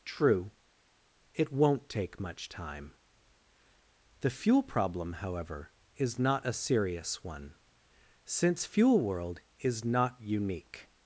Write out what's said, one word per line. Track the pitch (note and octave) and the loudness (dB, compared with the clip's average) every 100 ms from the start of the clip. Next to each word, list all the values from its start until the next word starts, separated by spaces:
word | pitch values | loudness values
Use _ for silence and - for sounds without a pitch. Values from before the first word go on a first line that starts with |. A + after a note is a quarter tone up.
"True. | - - C#3+ G2 G2+ _ _ _ _ _ _ _ _ | -14 4 6 6 0 _ _ _ _ _ _ _ _
It | - D#3 | -2 -2
won't | C3+ D3 C#3 - | 4 4 4 -2
take | A2 F2+ - | -4 -4 -6
much | F#2 E2 - | -8 -8 -14
time. | - D#2+ D2 C#2+ _ _ _ _ _ _ _ _ _ _ _ _ _ | -10 -10 -10 -14 _ _ _ _ _ _ _ _ _ _ _ _ _
The | C3 | -4
fuel | - G#3 C4+ | 0 4 4
problem, | C4+ A#2+ F#2+ F2 E2+ | 2 -2 0 -2 -6
however, | E2+ F#2+ F2+ D#2+ D2+ D2 _ _ | -6 -4 -4 -6 -10 -12 _ _
is | - C3 B2+ | -4 -4 0
not | C3 C3+ | 0 0
a | B2+ | -2
serious | - - B2 F#2+ E2+ D#2 - | -6 0 2 2 -2 -8 -8
one, | F2 D2 C#2+ - _ _ _ _ _ _ | -10 -10 -14 -18 _ _ _ _ _ _
since | - - F3 F3 | -10 0 2 0
Fuel | - - B3 A#3 | -2 4 6 6
World | G#2+ F2+ F2 F2 _ _ | 4 -2 -4 -8 _ _
is | C3 A2+ | -2 -2
not | A#2 B2 B2 B2 | 0 2 0 -2
unique. | G#2 G#2 G2+ E2+ _ - - _ | -4 -2 -2 -4 _ -20 -20 _